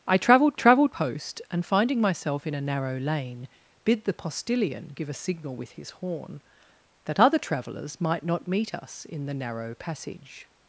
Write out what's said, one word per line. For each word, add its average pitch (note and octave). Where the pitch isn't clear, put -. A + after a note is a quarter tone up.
I F#3
travelled C4
travelled B3+
post, -
and F3
finding A#3
myself D#3+
in D3
a C#3
narrow C#3
lane, C3
bid A3
the -
postillion D#3
give D3
a D3+
signal D3
with B2
his -
horn, E3
that D3+
other C4+
travellers C3+
might E3+
not E3+
meet G3+
us -
in D3
the C#3+
narrow A#2
passage. -